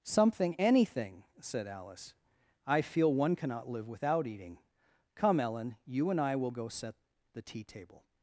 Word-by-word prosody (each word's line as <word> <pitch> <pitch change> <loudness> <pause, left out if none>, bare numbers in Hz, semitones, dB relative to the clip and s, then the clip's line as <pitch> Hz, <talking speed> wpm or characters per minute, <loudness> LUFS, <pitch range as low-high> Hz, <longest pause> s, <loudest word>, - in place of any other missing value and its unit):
"Something 215 -5 +3
anything," 180 - +3 0.2
said 105 - -6
Alice; 95 -2 -13 0.5
"I 145 +3 +3
feel 160 0 +2
one 145 +6 +3
cannot 125 -8 -6
live 115 -2 -8
without 150 +6 -1
eating. 95 -6 -12 0.6
Come, 205 -6 +4
Ellen, 115 -1 -4
you 140 +8 -1
and 170 -5 +1
I 135 -1 0
will 130 -2 -2
go 115 -1 -7
set 115 0 -8 0.4
the - - -12
tea 115 - -11
table." 105 -3 -19
130 Hz, 160 wpm, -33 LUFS, 110-160 Hz, 0.6 s, Come